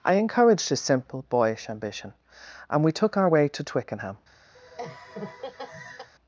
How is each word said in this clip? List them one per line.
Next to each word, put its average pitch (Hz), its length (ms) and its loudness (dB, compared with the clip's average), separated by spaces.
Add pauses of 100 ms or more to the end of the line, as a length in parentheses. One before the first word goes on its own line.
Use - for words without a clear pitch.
I 180 100 2
encouraged 220 560 4
his 135 120 0
simple, 131 480 -2
boyish 113 400 0
ambition, 107 440 -10 (580)
and 151 120 2
we 160 80 4
took 214 260 0
our 190 120 4
way 151 220 4
to - 140 -8
Twickenham. 107 560 -6 (2000)